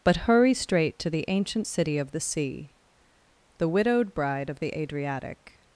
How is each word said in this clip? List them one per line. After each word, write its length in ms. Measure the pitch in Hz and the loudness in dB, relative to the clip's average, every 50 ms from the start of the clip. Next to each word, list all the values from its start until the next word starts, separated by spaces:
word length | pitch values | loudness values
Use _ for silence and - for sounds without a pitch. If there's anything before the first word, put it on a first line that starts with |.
| _ | _
but 140 | 180 175 | 2 2
hurry 360 | 175 - - 233 233 247 262 254 | 2 4 4 6 6 6 6 4
straight 440 | - - - 190 170 160 151 - - | 0 0 0 2 2 2 0 -2 -4
to 100 | - 170 | -6 -4
the 160 | 156 165 - | -4 -2 -2
ancient 400 | - 190 196 202 - - 220 208 | 0 0 0 0 -2 -2 -4 -4
city 320 | - - - 165 156 147 | -2 -2 0 0 0 0
of 140 | 147 139 139 | -2 -2 -4
the 100 | - 160 | -6 -6
sea, 500 | - - - 160 147 131 - - 147 143 _ _ _ _ _ _ _ _ _ _ _ _ _ _ _ _ _ | -4 -4 -2 -2 -2 -4 -6 -10 -14 -16 _ _ _ _ _ _ _ _ _ _ _ _ _ _ _ _ _
the 120 | - 170 160 | -2 -2 2
widowed 440 | 165 196 214 240 240 240 240 196 - | 2 2 2 4 2 2 0 0 -2
bride 360 | 160 143 139 139 139 139 139 | -2 -2 -2 -2 -4 -4 -6
of 100 | 147 - | -6 -6
the 140 | 170 143 - | -6 -6 -4
Adriatic. 840 | 156 156 147 147 147 143 143 139 131 - - - _ _ - _ _ _ _ _ | -6 -6 -6 -6 -6 -4 -4 -6 -6 -8 -12 -14 _ _ -20 _ _ _ _ _